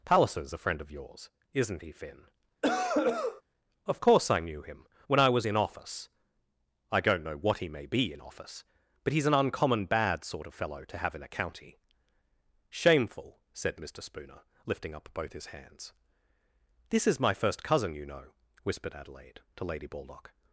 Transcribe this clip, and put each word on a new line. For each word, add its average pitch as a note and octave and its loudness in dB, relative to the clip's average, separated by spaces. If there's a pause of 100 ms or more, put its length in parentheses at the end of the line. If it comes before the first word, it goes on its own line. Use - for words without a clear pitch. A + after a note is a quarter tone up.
Palliser's A2 4
a - -8
friend D#2+ -2
of D2+ -12
yours D2 -14 (240)
isn't G#2+ -2
he, E2 -14
Finn?" - -16 (1600)
"Of E3+ -2
course A#3 6
I G2+ 4
knew E2 -6
him, - -16 (220)
when C3+ 4
I C3+ 8
was A#2+ 2
in G#2 0
office." - -2 (840)
"I G2 2
don't F#2 4
know D#2 -6
what G2+ 0
he F2 -6
may D2 -10
be A2 0
in C#2+ -14
office, - -16 (400)
but - 0
he's D3 2
an D3+ 4
uncommon C3 2
bad G2+ 0
sort D2+ 4
of - -14
fellow D2 -6
to - -12
have F2 -2
in D2+ -10
a - -16
county." - -6 (920)
"Shameful!" - 2 (120)
said - -4
Mister D#2 -12
Spooner, - -16 (220)
lifting E2 -6
up D2+ -16
both D#2+ -8
his - -14
hands. - -18 (1000)
"This A3+ 4
is D#3+ 0
my A#2+ 4
first - 0
cousin, A2 0
you D2 -10
know," C#2 -12 (320)
whispered F2+ -6
Adelaide, C#2 -18 (160)
to F#2+ -8
Lady D2+ -6
Baldock. - -14 (220)